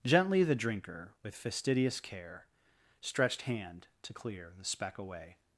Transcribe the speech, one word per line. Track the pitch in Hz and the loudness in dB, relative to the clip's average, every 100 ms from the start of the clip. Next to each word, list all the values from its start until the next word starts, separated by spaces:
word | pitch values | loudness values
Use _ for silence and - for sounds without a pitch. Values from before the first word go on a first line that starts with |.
Gently | 127 165 190 190 | 8 6 6 4
the | 170 | 6
Drinker | 131 113 104 90 85 90 _ | 4 2 -2 -6 -12 -14 _
with | 104 | -12
fastidious | - 120 - - 127 131 - | -6 -6 -2 2 4 2 0
care | - 95 87 - - _ _ _ _ _ | -10 -12 -12 -14 -18 _ _ _ _ _
Stretched | - - 123 - | -4 2 2 2
hand | - 117 90 85 - _ | -4 -4 -4 -12 -18 _
to | - | -16
clear | - 120 95 85 90 | -8 -8 -8 -12 -10
the | |
speck | 92 - 95 - | -8 -4 -6 -6
away. | 95 87 71 - _ | -10 -10 -12 -18 _